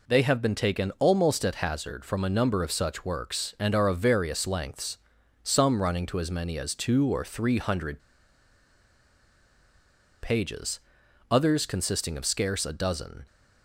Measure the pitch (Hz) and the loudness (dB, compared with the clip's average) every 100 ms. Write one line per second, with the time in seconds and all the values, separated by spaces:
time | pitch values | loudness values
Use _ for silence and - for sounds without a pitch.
0 | - 127 135 127 117 104 107 95 98 - | 4 4 4 2 2 2 0 2 -2 2
1 | 151 196 165 - 95 - 87 78 - 64 | 4 6 4 2 -2 -2 -4 -4 -8 -12
2 | - 98 95 101 127 101 82 - 82 - | -4 -2 2 2 2 2 0 -2 -2 -4
3 | 92 80 62 - - - 104 104 101 87 | -6 -6 -6 -6 -8 -2 0 2 2 2
4 | 120 113 82 - - 92 69 - - - | 2 2 0 -4 -2 -2 -4 -8 -10 -10
5 | _ _ _ _ - - 139 117 92 87 | _ _ _ _ 0 4 4 4 2 0
6 | 87 92 82 87 85 78 65 - - 123 | -2 -4 -2 -4 -4 -6 -6 -4 2 2
7 | 139 71 71 - 117 117 98 95 78 71 | 2 0 -4 -4 0 0 0 -2 -4 -8
8 | _ _ _ _ _ _ _ _ _ _ | _ _ _ _ _ _ _ _ _ _
9 | _ _ _ _ _ _ _ _ _ _ | _ _ _ _ _ _ _ _ _ _
10 | _ _ - 117 95 50 - - _ _ | _ _ -2 0 -2 -6 -10 -10 _ _
11 | _ _ _ 123 156 151 - 95 - 95 | _ _ _ 2 4 0 -2 -4 -2 -4
12 | - 73 - - 98 98 - 78 95 87 | -4 -6 -4 -2 -2 -2 -4 -2 -2 -2
13 | 50 - - _ _ _ | -8 -14 -18 _ _ _